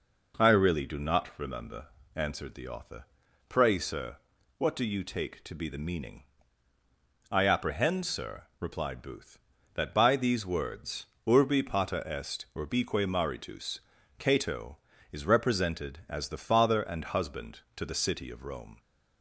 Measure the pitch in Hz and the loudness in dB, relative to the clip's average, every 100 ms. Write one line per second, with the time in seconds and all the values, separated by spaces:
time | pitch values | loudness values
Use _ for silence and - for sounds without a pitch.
0 | _ _ _ - 113 104 95 78 69 76 | _ _ _ 6 8 10 8 4 0 -4
1 | 73 85 - - 67 60 57 55 - _ | 2 2 0 -8 -6 -6 -8 -12 -14 _
2 | - 78 76 67 69 64 64 57 - 58 | -12 -4 -4 -4 -10 -10 -10 -10 -12 -16
3 | - _ _ _ _ 127 120 92 - 76 | -18 _ _ _ _ 4 6 4 -2 -6
4 | 62 - _ _ _ _ 151 143 117 101 | -8 -12 _ _ _ _ -2 0 -2 -2
5 | 90 92 76 - - 80 80 69 78 87 | -4 -6 -6 -8 -14 -8 -6 -6 -6 -6
6 | 58 50 _ _ _ _ _ _ _ _ | -8 -14 _ _ _ _ _ _ _ _
7 | _ _ _ 98 98 87 80 76 139 185 | _ _ _ 2 4 4 2 0 0 0
8 | 175 - 58 50 - _ 85 - 71 64 | -4 -6 -8 -12 -18 _ -8 -4 -6 -6
9 | 67 57 - - _ _ _ - 76 107 | -12 -14 -16 -20 _ _ _ -6 0 4
10 | 120 135 123 120 98 87 64 53 - - | 4 4 0 0 -2 -2 -2 -8 -12 -14
11 | - _ - 127 135 139 135 98 92 90 | -14 _ 4 6 6 2 2 0 0 -2
12 | - 73 69 - - - 76 123 120 107 | -4 -6 -6 -12 -10 -8 -2 -2 0 0
13 | 98 92 78 62 - - - - _ _ | 0 0 -2 -4 -10 -12 -10 -12 _ _
14 | _ _ - 139 - 65 57 71 _ _ | _ _ 0 2 0 -6 -10 -18 _ _
15 | _ 78 76 117 127 98 87 80 71 69 | _ -8 4 4 6 2 0 -2 -8 -10
16 | - 76 - 76 - 113 113 110 - 82 | -8 -8 -6 -10 2 4 6 2 0 -6
17 | - 95 78 65 57 - _ - - - | -2 -2 -2 -8 -12 -18 _ -10 -6 -2
18 | - 87 64 58 67 65 53 55 _ _ | -2 -4 -6 -10 -10 -10 -12 -20 _ _
19 | _ _ | _ _